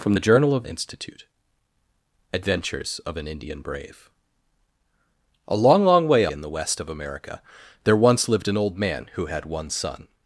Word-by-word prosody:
From 100 0 +1
the 100 - +2
Journal 135 +6 +5
of 130 - -1
Institute. 80 -6 -10 1.1
Adventures - - -3
of 85 -1 -9
an 75 -2 -8
Indian 75 -3 -11
Brave - - -13 1.4
A - - -1
long, 125 - +6
long 180 -3 +6
way 155 - +5
in 75 - -10
the 75 - -11
west 80 +1 -3
of - - -9
America, 75 -3 -11 0.4
there 105 0 +5
once 120 +2 +4
lived 110 -2 0
an 100 - 0
old 105 -3 -2
man 100 -3 -4
who - - -4
had - - -7
one 80 -1 -9
son. - - -6
100 Hz, 170 wpm, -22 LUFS, 80-120 Hz, 1.4 s, long